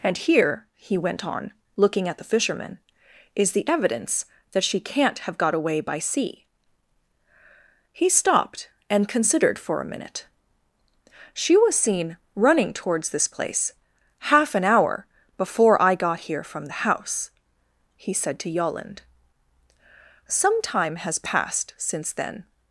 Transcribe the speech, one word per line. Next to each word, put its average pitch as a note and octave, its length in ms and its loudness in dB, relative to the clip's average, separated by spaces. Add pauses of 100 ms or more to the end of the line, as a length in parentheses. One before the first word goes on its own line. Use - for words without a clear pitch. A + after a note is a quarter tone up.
And F#3 140 0
here," A3 580 2
he - 220 -4
went F3+ 280 -4
on, - 280 -8 (220)
looking G3 320 2
at E3+ 120 -6
the - 120 -18
fisherman, - 500 -2 (560)
"is G3 160 2
the - 160 0
evidence G3+ 580 -2 (280)
that F#3+ 100 0
she - 180 -2
can't - 380 0
have - 180 -8
got D#3+ 180 0
away D#3 260 -2
by D3+ 180 -6
sea." - 480 -6 (1400)
He F4+ 180 2
stopped, - 600 2 (200)
and G#3 200 2
considered A3+ 500 2
for - 220 -4
a C#2 100 -8
minute. - 360 -12 (1040)
"She - 240 4
was A4 180 6
seen E3+ 420 0 (180)
running C4 380 4
towards E3 360 -2
this - 180 -2
place, - 460 -6 (460)
half D4 360 2
an F#3 100 0
hour G3+ 420 2 (300)
before - 440 4
I F#3 140 4
got E3+ 260 -2
here D3+ 220 -6
from - 240 -12
the - 220 -6
house," - 440 -4 (640)
he - 180 -8
said - 280 -4
to F#3 80 -8
Yolland. E3+ 520 -6 (1300)
"Some G#4+ 340 2
time E3 360 -2
has E3 220 -6
passed - 580 -4
since - 360 -8
then. - 320 -8 (260)